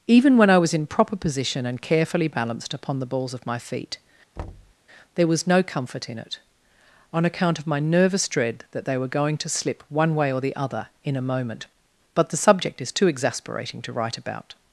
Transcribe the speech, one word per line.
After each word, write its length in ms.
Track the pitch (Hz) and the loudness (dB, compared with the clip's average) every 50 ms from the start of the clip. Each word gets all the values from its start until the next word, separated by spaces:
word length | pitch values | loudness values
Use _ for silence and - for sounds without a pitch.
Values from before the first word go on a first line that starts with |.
| _ | _
Even 280 | - 233 247 247 294 262 | 8 6 8 8 8 8
when 140 | 233 214 196 | 8 8 8
I 80 | 190 | 8
was 160 | 180 170 156 170 | 6 4 4 0
in 140 | 160 151 | -2 -2
proper 280 | - - - 220 - 214 | -2 2 2 2 2 0
position 500 | 185 - 165 131 135 127 - - 139 123 | -4 -4 -4 -2 -2 -4 -4 -4 -4 -4
and 160 | 123 127 123 | -4 -6 -6
carefully 460 | - - 165 160 160 - - 175 160 | -2 0 2 2 2 0 0 -2 -2
balanced 460 | 156 - 123 117 117 117 117 - - - | 0 -2 -2 -4 -2 -4 -8 -8 -10 -12
upon 260 | - - - 139 131 | -10 -6 -4 -4 -4
the 60 | 131 | -4
balls 280 | 123 135 131 131 123 123 | -4 -4 -4 -4 -4 -8
of 120 | 120 - | -8 -6
my 140 | 120 117 120 | -6 -6 -6
feet, 400 | - - 127 123 - _ - - _ _ _ _ _ _ _ - - - - - - _ _ _ _ _ - - - _ _ | -6 -8 -8 -8 -8 _ -14 -16 _ _ _ _ _ _ _ -12 -12 -12 -14 -20 -20 _ _ _ _ _ -20 -20 -20 _ _
there 140 | - 170 | 0 2
was 200 | 160 165 156 - | 2 2 0 2
no 140 | 180 180 185 | 4 4 4
comfort 480 | 185 - - 147 127 - - 127 - - | 2 0 -4 -6 -6 -6 -10 -12 -10 -10
in 80 | 117 | -12
it, 220 | 113 - - - - _ _ _ _ _ _ _ _ _ _ _ _ _ _ | -12 -12 -12 -14 -16 _ _ _ _ _ _ _ _ _ _ _ _ _ _
on 140 | - 165 165 | -2 0 0
account 320 | 175 170 - 180 170 165 156 | 0 0 0 0 0 0 -2
of 80 | 143 | -2
my 140 | 165 147 143 | -2 -2 0
nervous 460 | 151 156 165 175 185 190 185 190 - - | 0 2 4 4 4 4 2 -2 -4 -2
dread 360 | - 151 120 113 113 117 - _ | 0 0 0 0 -2 -6 -16 _
that 140 | - 131 - | -10 -8 -4
they 120 | - 135 127 | -2 -2 -2
were 100 | 131 127 | -4 -2
going 300 | - 147 147 151 151 147 | -2 0 0 0 -2 -4
to 100 | - 160 | -4 -6
slip 360 | - - - 151 - _ - _ | -6 -4 -4 -4 -6 _ -12 _
one 260 | 143 151 156 165 156 | 0 0 2 2 2
way 180 | 151 147 135 | 2 0 0
or 80 | 131 131 | 0 -2
the 160 | 131 135 - | -2 -4 -4
other 320 | - 139 127 - 110 - - _ _ _ | -4 -6 -4 -4 -8 -8 -10 _ _ _
in 120 | 151 139 | -4 -4
a 60 | 131 | -2
moment. 440 | 127 131 131 131 127 117 107 - - _ _ _ _ _ _ _ _ _ _ | -2 -2 -2 -2 -4 -6 -8 -10 -14 _ _ _ _ _ _ _ _ _ _
But 160 | - 160 - | 0 0 0
the 60 | - | -2
subject 440 | - - 214 208 185 - - - - | 2 4 4 4 4 2 -6 -6 -6
is 120 | 131 - | -10 -8
too 160 | - - 208 175 | 0 2 2 2
exasperating 760 | 143 127 131 123 - - _ - - 113 113 - - 120 | 2 2 -2 -2 -2 -4 _ -8 -8 -8 -8 -10 -12 -12
to 100 | - - | -12 -8
write 260 | 120 120 113 113 - - | -6 -4 -4 -6 -6 -8
about. 360 | - 110 107 113 - _ - _ _ _ | -10 -10 -10 -10 -12 _ -20 _ _ _